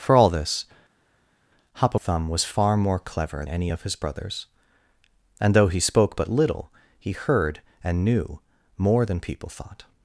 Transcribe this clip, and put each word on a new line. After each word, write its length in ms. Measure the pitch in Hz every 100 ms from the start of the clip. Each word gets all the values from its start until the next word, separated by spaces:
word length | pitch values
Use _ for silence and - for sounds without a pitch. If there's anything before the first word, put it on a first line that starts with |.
For 140 | -
all 160 | 131 101
this, 340 | 82 76 - - _ _ _ _ _ _ _ _ _ _
Hop 200 | - 127
o' 60 |
thumb 360 | 107 - 85 80
was 160 | 82 -
far 320 | - 104 104
more 200 | 101 92
clever 460 | - - 78 71 73
any 220 | 87 87
of 140 | 85
his 160 | 101 -
brothers; 500 | 78 73 92 - - _ _ _ _ _ _ _ _ _
and 120 | 104
though 140 | 104 101
he 140 | 90
spoke 340 | - 117 104
but 160 | - -
little, 400 | 117 160 - - _ _ _
he 140 | -
heard 500 | 92 - 127 78 - _ _
and 220 | 90 87
knew 340 | 98 117 69 76 _ _ _ -
more 280 | 98 117
than 140 | 117 87
people 300 | - - 82
thought. 340 | - - - - _